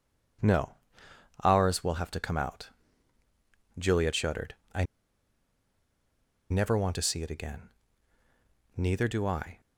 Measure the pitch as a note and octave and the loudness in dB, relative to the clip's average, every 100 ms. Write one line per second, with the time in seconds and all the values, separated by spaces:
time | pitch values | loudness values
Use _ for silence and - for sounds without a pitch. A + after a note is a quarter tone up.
0 | _ _ _ _ G#2+ F2 - - _ - | _ _ _ _ 2 4 0 -12 _ -20
1 | - - _ - F#2 F#2+ F#2+ F2+ F2+ D#2+ | -20 -20 _ 0 4 6 4 2 -2 -2
2 | E2+ D#2+ - E2 C2+ - - _ _ _ | -4 -6 -4 -2 -4 -6 -20 _ _ _
3 | _ _ _ _ _ _ _ - F#2 F2 | _ _ _ _ _ _ _ -4 2 4
4 | D#2+ - D#2+ - - - _ F#2 F2+ _ | 2 0 -2 -4 -8 -14 _ -4 -4 _
5 | _ _ _ _ _ _ _ _ _ _ | _ _ _ _ _ _ _ _ _ _
6 | _ _ _ _ _ F#2+ G#2 A2 F#2+ F2+ | _ _ _ _ _ 0 2 2 0 -2
7 | - E2+ D#2+ D#2 D#2 D2 - _ _ _ | -4 -4 -6 -8 -10 -12 -16 _ _ _
8 | _ _ _ _ _ _ _ - F#2 F#2+ | _ _ _ _ _ _ _ -2 0 0
9 | A#2+ A2+ G2+ E2+ F2 E2+ _ | 0 0 -2 -2 -6 -14 _